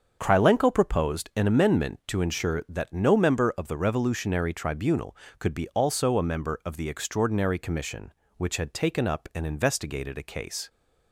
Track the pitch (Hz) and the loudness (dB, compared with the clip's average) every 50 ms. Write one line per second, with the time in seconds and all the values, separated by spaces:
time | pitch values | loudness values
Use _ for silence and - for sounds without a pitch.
0 | _ _ _ _ - - 98 95 107 165 226 240 - 247 - - 190 - - 82 | _ _ _ _ 2 4 6 6 8 6 6 6 4 2 4 4 2 4 2 2
1 | 80 73 76 87 - - _ 107 101 101 107 135 185 214 175 95 73 64 50 - | 2 0 -2 -4 -8 -4 _ 2 2 4 4 6 6 6 4 4 2 -2 -4 -10
2 | _ - - 95 90 85 80 - - 87 80 82 - - 85 85 80 - - 90 | _ -4 -2 0 0 0 -2 -2 -2 -2 -2 -2 -6 -6 -6 -6 -6 -4 -4 0
3 | 101 135 202 220 185 156 135 120 123 117 - - 82 - 80 73 90 107 110 127 | 4 4 4 6 4 2 4 4 2 0 0 -4 -6 -6 -4 0 0 0 0 2
4 | 120 123 120 - - 104 92 87 87 85 82 - - 78 78 78 98 151 165 - | 0 0 -2 -2 -2 -2 0 0 0 -2 -4 -4 -4 -4 -4 -2 0 0 0 0
5 | 55 50 - - - - - _ - 87 73 76 82 - _ 110 127 147 - - | -2 -8 -14 -18 -20 -20 -16 _ -4 -2 -2 -2 -6 -4 _ 0 0 0 0 0
6 | - 127 123 107 85 85 82 80 76 76 78 - _ 87 78 80 80 76 73 - | 0 2 2 2 0 0 -2 -2 -2 -4 -6 -6 _ -10 -8 -6 -6 -6 -6 -8
7 | - - - 107 113 117 110 101 98 95 92 85 - - 85 78 - - - 53 | -10 -6 -2 -2 0 0 0 0 0 0 -2 -2 -4 -4 -4 -4 -4 -6 -10 -12
8 | 50 50 _ _ _ _ _ _ 90 87 - - 82 73 - - - 165 - - | -14 -16 _ _ _ _ _ _ -4 -4 -2 -4 -6 -6 -4 -2 -2 -2 0 0
9 | 123 98 78 - _ - _ 82 80 78 76 76 117 139 - - - 76 71 69 | -2 -2 -2 -4 _ -10 _ -6 -4 -4 -2 0 0 -2 0 -2 -8 -6 -6 -6
10 | 67 69 67 69 - - - 71 52 50 - - - - _ _ _ _ _ _ | -6 -8 -8 -10 -12 -10 -10 -10 -10 -8 -10 -12 -12 -12 _ _ _ _ _ _
11 | _ _ | _ _